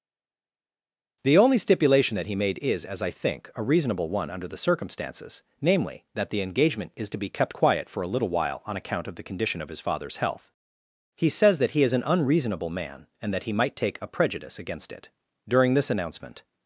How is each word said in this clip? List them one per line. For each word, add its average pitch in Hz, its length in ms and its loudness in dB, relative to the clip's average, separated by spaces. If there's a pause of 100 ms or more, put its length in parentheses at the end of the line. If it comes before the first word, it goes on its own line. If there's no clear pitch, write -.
(1200)
The 143 140 6
only 254 200 8
stipulation 135 580 4
that 87 120 -2
he 104 80 -4
made 98 260 0
is, 95 240 -2
as 95 160 -8
I 90 100 -2
think, - 440 -6
a 113 80 -6
reasonable 113 440 2
one 87 220 -2
under 90 180 -8
the - 80 -10
circumstances, - 880 -4 (160)
namely, 139 540 -2
that 101 160 -4
the 104 100 -2
engagement 107 560 -2
is 110 140 -6
to - 80 -6
be 98 100 -4
kept - 300 -4
quiet 101 340 2
for 98 140 -6
a 87 40 -2
little 104 220 -2
while 80 380 -2
on 101 100 -6
account 90 300 -6
of 92 80 -10
the - 80 -14
condition 92 400 -4
of 76 80 -10
his 78 100 -8
father's 76 360 -4
health. - 360 -6 (640)
He 160 140 2
says 202 260 6
that 127 140 2
he 147 120 2
is 123 120 4
an 123 100 2
unreasonable 131 640 2
man, 73 380 -8 (160)
and 104 100 -4
that 95 120 -4
he 110 80 -4
might 120 220 0
take 104 280 -2
a 104 40 -8
prejudice 95 520 -2
against 82 340 -8
it." - 160 -16 (400)
During 127 240 6
this 135 160 4
announcement 82 540 -4 (240)